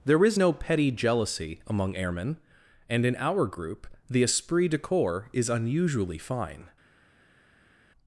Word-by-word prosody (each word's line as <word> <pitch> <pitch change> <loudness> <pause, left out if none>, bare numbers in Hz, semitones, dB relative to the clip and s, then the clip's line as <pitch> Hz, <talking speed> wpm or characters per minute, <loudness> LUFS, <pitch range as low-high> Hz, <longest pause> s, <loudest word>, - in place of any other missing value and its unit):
There 155 +7 +6
is 215 -2 +4
no 180 -3 +5
petty 150 -1 +1
jealousy 110 -9 -1
among 95 -3 -2
airmen, 95 - -4 0.5
and 120 0 +1
in 125 0 +2
our - - +1
group - - -10 0.2
the 125 0 +2
esprit 170 +9 +3
de 155 -2 0
corps 130 - -1
is 125 -1 0
unusually 120 - -1
fine. 120 +2 -7
125 Hz, 135 wpm, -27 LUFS, 105-155 Hz, 0.5 s, There